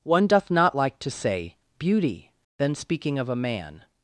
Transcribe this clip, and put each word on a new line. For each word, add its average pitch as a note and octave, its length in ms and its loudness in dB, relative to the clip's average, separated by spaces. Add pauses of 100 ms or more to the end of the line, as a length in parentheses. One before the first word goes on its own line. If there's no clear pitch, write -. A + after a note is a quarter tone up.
One E3+ 220 4
doth G3+ 240 4
not F3 260 2
like C3+ 260 -2
to C#3 120 -8
say" F2+ 460 -4 (200)
beauty" E3 540 -2 (260)
then C#3+ 180 0
speaking D3 420 -4
of B2+ 120 -4
a B2 80 -2
man. G2+ 480 -6 (180)